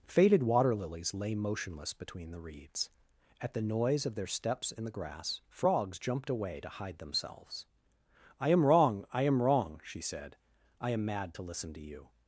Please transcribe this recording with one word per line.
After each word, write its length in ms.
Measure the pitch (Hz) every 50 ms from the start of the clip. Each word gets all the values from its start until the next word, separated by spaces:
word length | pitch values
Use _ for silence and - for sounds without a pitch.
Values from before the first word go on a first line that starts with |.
| _
Faded 400 | - - 165 185 208 208 170 127
water 320 | 113 117 120 127 131 113
lilies 380 | 104 92 80 82 85 87 - -
lay 220 | 98 104 107 110
motionless 580 | 104 104 104 107 - - 95 82 76 73 - -
between 380 | _ - - - 92 82 82
the 100 | 85 85
reeds. 480 | 82 80 76 71 73 - _ - - - _ _ _ _ _ _ _ _ _ _
At 140 | - - -
the 80 | 117
noise 440 | 107 107 110 113 117 123 147 147 -
of 100 | 131 107
their 120 | 107 95
steps 440 | - - - - 139 127 - - -
in 120 | - - 113
the 80 | 113
grass, 500 | 104 101 85 76 73 78 80 - - - _ _
frogs 480 | _ - - 180 185 135 104 95 92
jumped 320 | - - 127 123 139 131 -
away 300 | 127 113 104 92 80 71
to 80 | 76 78
hide 280 | - - 101 98 87
themselves. 680 | - - 76 73 - - - - - - - - - - _ _ _ _ _ _ _ _ _ _ _ - - _ _
"I 100 | 131 147
am 160 | 175 180 151
wrong! 400 | 139 156 170 156 127 107 98 - _
I 120 | - 123 135
am 180 | 147 139 127
wrong!" 380 | 120 131 143 131 101 80 78 82 -
she 180 | - - 82
said. 360 | 78 - 87 73 71 73 - _ _ _ _ _ _ _ _ _
"I 100 | 131 123
am 160 | 120 110 104
mad 280 | 107 104 101 98 87 85
to 100 | - 92
listen 300 | 87 85 - - 82 78
to 80 | 80
you!" 300 | 76 76 73 69 65 - _ _ _